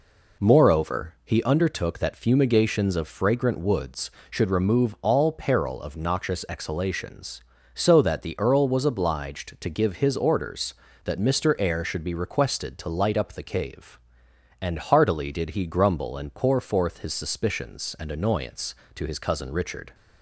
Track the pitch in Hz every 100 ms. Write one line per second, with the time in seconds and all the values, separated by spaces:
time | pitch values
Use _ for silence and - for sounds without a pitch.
0 | _ _ _ _ 101 143 127 80 78 60
1 | 80 _ - 104 - 147 165 - 85 -
2 | 82 - 113 131 131 113 110 - 98 87
3 | 80 - 95 120 123 - 92 85 65 -
4 | - - - - 104 92 95 120 120 101
5 | 107 131 160 156 - 123 67 65 - 76
6 | 82 90 - 90 - - - 90 95 90
7 | - 98 - - - _ _ - - 165
8 | 95 78 85 - 110 135 135 131 139 110
9 | 85 76 71 71 - - 90 78 107 90
10 | 139 123 - 127 71 - - - - -
11 | - 82 113 135 156 147 95 82 - 87
12 | 82 85 87 - 139 - - - 87 85
13 | 98 214 101 - - 95 85 - - -
14 | _ _ _ _ _ _ 92 80 - 147
15 | 143 80 71 76 82 101 87 87 98 82
16 | 64 69 73 - 131 131 - 98 85 -
17 | 80 - 90 - 110 - 57 50 - -
18 | 80 78 107 92 60 - - - - -
19 | 76 73 - 76 65 80 87 - - -
20 | _ _